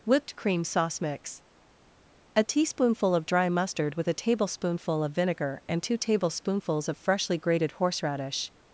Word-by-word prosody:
WHIPPED 270 +6 +2
CREAM 180 -5 0
SAUCE 165 0 0
Mix 145 -3 -6 0.9
a 215 -1 +6
teaspoonful 240 - +2
of 165 -2 +2
dry 180 +1 +3
mustard 175 -4 0
with 165 0 -3
a 170 - +3
tablespoonful 175 -7 -1
of 150 - -2
vinegar 165 -5 -1
and 170 +1 -2
two 235 -1 0
tablespoonfuls 195 -6 0
of 160 - -2
freshly 190 -2 +1
grated 165 -2 +1
horseradish. 145 -7 -2
175 Hz, 145 wpm, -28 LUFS, 160-200 Hz, 0.9 s, a